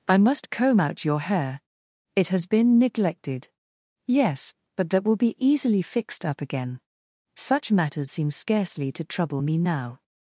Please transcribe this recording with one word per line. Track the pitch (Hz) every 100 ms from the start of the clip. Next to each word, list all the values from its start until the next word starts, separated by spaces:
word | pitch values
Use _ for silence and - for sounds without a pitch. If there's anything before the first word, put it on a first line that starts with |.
| -
"I | 196
must | 208 285 -
comb | - 262 220
out | 147 -
your | 151 147
hair. | 156 196 135 135 _ _ _ _ _
It | - 175
has | 185
been | 170 214 240 233
neglected." | 240 226 190 - - 131 - _ _ _ _ _ -
"Yes, | 262 220 135 - _ _
but | - 165
that | 190
will | 208 220
be | 233 -
easily | 262 294 247 208
fixed | - 240 - -
up | 160 139
again. | 143 135 127 127 _ _ _ _ _
Such | - - 277 -
matters | 202 151 156 135
seem | - 147
scarcely | - - 214 190 - 135
to | -
trouble | 160 - 165 139
me | 147 160
now. | 175 151 123 123 _ _